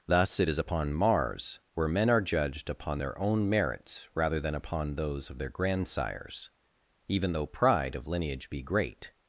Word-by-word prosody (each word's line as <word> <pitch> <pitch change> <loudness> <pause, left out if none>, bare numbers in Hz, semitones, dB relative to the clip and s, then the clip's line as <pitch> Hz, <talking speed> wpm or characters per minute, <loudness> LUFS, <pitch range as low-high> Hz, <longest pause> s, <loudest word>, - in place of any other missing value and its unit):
Thus 90 +4 +4
it 95 -4 +4
is 80 - +1
upon 80 -4 -1
Mars 105 +9 +3
where 80 -1 0
men 100 +8 +3
are 115 -2 +6
judged 75 -7 -1
upon 75 -1 -5
their 70 -1 -5
own 105 +1 +1
merits 105 -3 0
rather 80 -1 +1
than 75 0 -3
upon 75 -1 -4
those 70 -2 -1
of - - -13
their 65 - -4
grandsires, 95 +4 0 0.6
even 95 -2 +1
though 75 -2 -2
pride - - +3
of - - -8
lineage 80 -6 -4
be 70 - -7
great. 65 - -2
80 Hz, 175 wpm, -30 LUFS, 75-95 Hz, 0.6 s, are